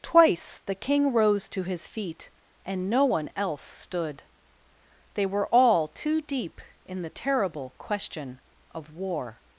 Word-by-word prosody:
Twice 330 - +5
the 195 - -2
king 285 +6 +2
rose 210 -3 +4
to 190 - -3
his 180 -2 -4
feet, 195 -7 -7 0.3
and 185 0 -3
no 260 +5 +5
one 155 - 0
else 190 -8 -2
stood. 160 -5 -6 0.9
They 200 -2 +1
were 200 +1 -1
all 230 -10 +6
too 310 - -1
deep 270 - -5 0.2
in 185 -1 -7
the 165 - -6
terrible 185 - -2
question 150 -11 -5 0.3
of 155 -1 -11
war. 160 - -5
190 Hz, 145 wpm, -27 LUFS, 160-235 Hz, 0.9 s, all